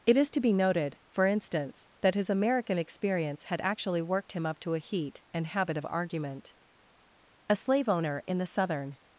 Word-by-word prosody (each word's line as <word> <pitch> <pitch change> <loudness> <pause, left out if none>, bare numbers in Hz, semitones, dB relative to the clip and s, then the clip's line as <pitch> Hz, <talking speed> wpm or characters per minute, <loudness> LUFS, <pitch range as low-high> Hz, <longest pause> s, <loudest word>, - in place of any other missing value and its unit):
It 235 +2 +8
is 285 +1 +5
to 290 - +1
be 240 - +5
noted, 185 -7 +2
for 190 0 +3
instance, 175 -8 -2
that 190 0 +5
his 200 -2 0
American 210 -1 +2
experience 165 -3 -2
had 175 - -3
actually 185 -3 0
worked 185 +3 -2
him 170 -4 -3
up 160 -1 -3
to 165 - -3
a - - +1
heat 160 -3 -5
and 165 -1 -2
habit 180 -2 -1
of 150 - -4
argument. 160 -5 -5 0.9
A 210 - +7
slave 270 +5 +2
owner 165 -8 0
in 185 0 -1
the 185 - -1
Southern 150 -8 -2
180 Hz, 190 wpm, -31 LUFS, 160-200 Hz, 0.9 s, It